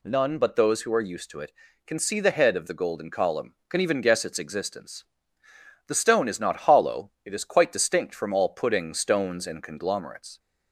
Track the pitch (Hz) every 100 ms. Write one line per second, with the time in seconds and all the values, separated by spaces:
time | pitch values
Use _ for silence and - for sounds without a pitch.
0 | - 135 135 151 117 - 107 110 120 113
1 | 101 85 - 73 76 _ _ _ - 160
2 | - 214 196 151 127 90 82 87 87 80
3 | 80 - 90 78 62 _ _ 175 180 139
4 | 117 110 101 - 76 98 - - - -
5 | _ _ _ _ _ - - _ _ 147
6 | - 226 123 95 104 87 - 143 73 60
7 | 101 _ - 98 - - 170 - - 180
8 | 120 - 104 98 92 - 123 104 80 -
9 | - 101 95 90 90 80 - 78 87 101
10 | 76 - - - _ _ _